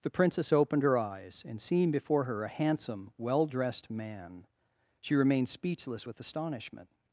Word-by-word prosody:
The - - -1
princess 175 -3 +2
opened 150 -1 +5
her 135 -3 +6
eyes, 95 -5 -6
and 110 -2 -10
seeing 175 +3 +3
before 145 0 +2
her 115 -5 -4
a 105 - -5
handsome 125 -10 -2
well 130 +7 +2
dressed 130 -5 -4
man, 100 -5 -10 0.5
she - - -4
remained 135 -2 +4
speechless 135 -10 -5
with 120 - -12
astonishment. 155 -7 -7
130 Hz, 160 wpm, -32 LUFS, 110-155 Hz, 0.5 s, her